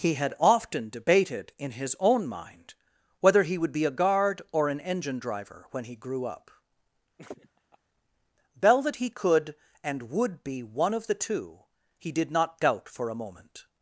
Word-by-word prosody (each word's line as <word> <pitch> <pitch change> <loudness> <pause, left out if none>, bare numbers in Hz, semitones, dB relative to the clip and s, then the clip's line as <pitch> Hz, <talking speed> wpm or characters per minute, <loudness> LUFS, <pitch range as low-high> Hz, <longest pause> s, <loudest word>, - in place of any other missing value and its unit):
He 170 -4 +2
had 140 -1 -2
often 225 - +4
debated 170 - +2
in 140 -3 -7
his 135 +2 -4
own 220 +5 +4
mind - - -12 0.5
whether 195 +2 +7
he 180 +1 -3
would 165 - -1
be 155 0 -1
a 150 - +1
guard 195 +4 +2
or 155 -2 +2
an 145 0 -3
engine 160 -6 -4
driver 105 -5 -9
when 130 -2 -7
he 120 +1 -13
grew 130 +2 -6
up; 120 - -10 2.1
bell 245 +7 +6
that 300 - -2
he 250 0 -3
could 160 -9 +1 0.3
and 140 -5 -6
would 195 -4 -2
be 130 -2 -7
one 125 - -1
of 225 -1 -5
the 420 - +1
two, - - -5 0.3
he 165 - -8
did 165 -1 -1
not 165 0 0
doubt - - +2
for 120 -2 -6
a 110 - -7
moment. 110 -6 -13
155 Hz, 175 wpm, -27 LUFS, 130-195 Hz, 2.1 s, whether